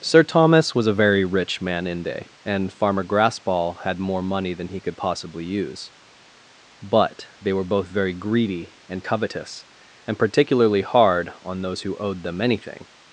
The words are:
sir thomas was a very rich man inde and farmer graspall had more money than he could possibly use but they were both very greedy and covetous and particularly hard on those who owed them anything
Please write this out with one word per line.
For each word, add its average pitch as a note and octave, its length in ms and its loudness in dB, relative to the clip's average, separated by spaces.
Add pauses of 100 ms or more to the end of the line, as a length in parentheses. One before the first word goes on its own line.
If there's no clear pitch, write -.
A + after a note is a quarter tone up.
sir D#3+ 200 6
thomas D#3+ 500 4
was A#2 140 2
a A2 60 2
very G2+ 300 4
rich F#2 380 -2
man F2+ 240 -2
inde F2 400 -6 (200)
and G2 260 -2
farmer G2 320 0
graspall F#2 800 0
had F#2 160 -4
more F#2+ 220 -2
money F#2+ 320 -2
than F2 160 -8
he F#2+ 100 -10
could - 180 -8
possibly E2+ 480 -6
use F2+ 480 -6 (920)
but G2+ 460 0 (120)
they G2 140 0
were F#2+ 100 -2
both F#2+ 240 -2
very F#2+ 240 -2
greedy G2 600 -2 (160)
and F#2+ 120 -6
covetous G#2+ 680 -6 (380)
and A2 140 -4
particularly A2+ 640 4
hard F#2 500 4 (120)
on F#2 180 -6
those F#2 200 -4
who G2 160 -6
owed F#2+ 260 -6
them F2 160 -6
anything - 460 -2 (260)